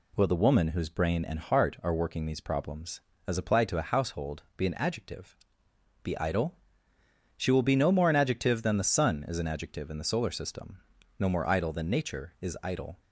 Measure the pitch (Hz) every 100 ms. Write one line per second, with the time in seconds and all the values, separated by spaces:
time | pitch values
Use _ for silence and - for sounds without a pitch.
0 | _ - 95 87 110 139 80 82 76 -
1 | 85 85 - 80 - 135 85 - 87 82
2 | 82 82 78 76 - 73 76 76 85 -
3 | _ _ - 87 - 113 113 82 - 127
4 | 131 - 71 76 _ - 92 - 160 -
5 | - - - _ _ _ _ _ _ _
6 | - 80 80 90 160 _ _ _ _ _
7 | _ _ _ _ - 131 123 135 151 190
8 | 175 147 135 117 127 117 113 104 95 -
9 | 147 76 76 85 82 78 80 - 76 78
10 | 80 113 110 - - - - 95 _ _
11 | _ _ 95 90 76 95 82 80 80 117
12 | - 69 69 _ 92 - 92 85 - -
13 | _